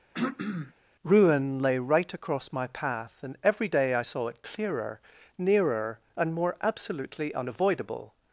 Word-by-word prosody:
Ruin 145 -8 +6
lay 130 -1 +3
right 155 +8 +2
across 150 -6 -4
my 130 -1 -2
path, 120 -3 -6
and 135 +1 -10
every 210 +2 +3
day 130 -5 +3
I 120 - +2
saw 120 0 -4
it 120 - -12
clearer, 110 - -5 0.4
nearer, 165 - +2 0.2
and 165 -1 0
more 175 +1 0
absolutely 155 -8 -3
unavoidable. 175 +9 -2
145 Hz, 130 wpm, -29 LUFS, 125-180 Hz, 0.4 s, Ruin